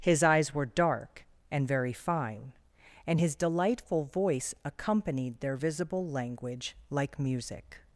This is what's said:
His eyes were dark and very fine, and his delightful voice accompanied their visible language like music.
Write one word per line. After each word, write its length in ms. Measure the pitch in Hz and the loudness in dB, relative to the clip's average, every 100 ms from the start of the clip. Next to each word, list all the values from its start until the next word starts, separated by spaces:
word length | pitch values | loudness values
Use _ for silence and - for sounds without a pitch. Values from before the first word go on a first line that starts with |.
His 220 | 180 156 | 4 6
eyes 300 | 165 156 151 | 6 6 4
were 120 | 143 | -2
dark 600 | 131 175 170 117 107 - - - _ | -2 2 2 2 -6 -18 -20 -20 _
and 160 | 147 131 | -2 0
very 260 | 135 123 | 0 0
fine, 600 | 120 - 170 120 107 131 - _ _ - - | -4 -2 -2 -4 -8 -16 -20 _ _ -20 -12
and 160 | - 165 | 0 2
his 160 | 170 143 | 2 2
delightful 720 | 170 170 190 247 - 165 143 | 0 2 2 0 -2 -2 0
voice 480 | 185 196 131 - - | 0 0 0 -4 -8
accompanied 760 | 147 - - 214 185 135 127 117 | -10 -6 0 0 0 -2 -4 -4
their 160 | 139 | -4
visible 520 | 135 156 151 170 185 180 | -2 -2 -2 -4 -2 -2
language 720 | 135 120 120 123 127 - - - | -4 -4 -6 -8 -8 -10 -12 -4
like 280 | 143 139 - | -2 -2 -2
music. 600 | 135 127 - 82 - - - | -2 -2 -4 -12 -14 -20 -20